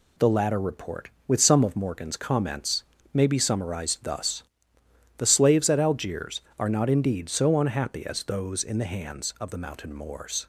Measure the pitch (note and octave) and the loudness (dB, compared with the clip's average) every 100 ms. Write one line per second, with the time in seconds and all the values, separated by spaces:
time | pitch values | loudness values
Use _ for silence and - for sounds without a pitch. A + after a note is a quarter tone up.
0 | _ _ A#2 A2 G#2 G#2 F#2+ - - - | _ _ 4 4 2 0 -4 -6 -10 -12
1 | - _ - B2+ - D3 A2 G2+ F#2+ E2+ | -12 _ -2 2 6 6 6 0 -4 -6
2 | D#2+ - - B2+ F2+ C#2+ - - _ _ | -8 -10 -2 0 0 -4 -6 -6 _ _
3 | _ C#3 C#3 C#3 - G2+ E2+ E2 E2 - | _ 2 2 2 0 0 -2 -4 -4 -6
4 | - D2 - - _ _ _ _ _ _ | -6 -6 -6 -8 _ _ _ _ _ _
5 | _ - A#2 - C#3 D#3 D3+ D3 D#3 C#3+ | _ -4 2 6 6 6 4 2 2 0
6 | G2 D#2+ D2+ - _ - G#2+ A2 A#2 C#3 | -4 -6 -8 -12 _ -4 -2 0 2 2
7 | C3+ G2+ F2 - C#3+ D#3+ D3 B2 B2+ - | 2 -2 -4 0 2 4 2 0 -4 -6
8 | - - - G2 F#2+ F#2+ - A2 G#2 F#2+ | -8 -8 -4 -4 -4 -6 -4 -4 -2 -6
9 | D#2 C#2+ - - G2+ F2 D2 D2 D#2+ D2 | -8 -10 -10 -8 -10 -8 -10 -10 -12 -10
10 | D2+ C2+ - - | -10 -10 -8 -8